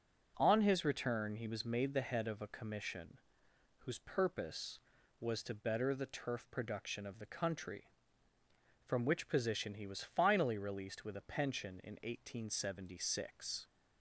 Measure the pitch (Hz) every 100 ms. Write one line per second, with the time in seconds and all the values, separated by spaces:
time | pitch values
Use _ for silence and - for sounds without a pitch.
0 | _ _ _ - 147 214 208 185 151 -
1 | 131 113 107 107 113 110 117 117 139 139
2 | 120 120 113 107 107 - 110 107 - 92
3 | 82 - _ _ _ _ _ _ - 120
4 | - - 269 - 82 - - - _ _
5 | _ _ 117 110 - 107 117 113 131 135
6 | 131 - - 120 - - 120 104 - -
7 | 101 101 104 - 165 160 - 98 - _
8 | _ _ _ _ _ _ _ _ - 123
9 | 120 - - 143 117 104 107 104 98 98
10 | - - 185 208 135 107 101 98 95 -
11 | 110 98 - - 143 - 98 92 - 104
12 | 117 117 - 120 110 - 101 95 92 90
13 | - - - - - - - _ _ _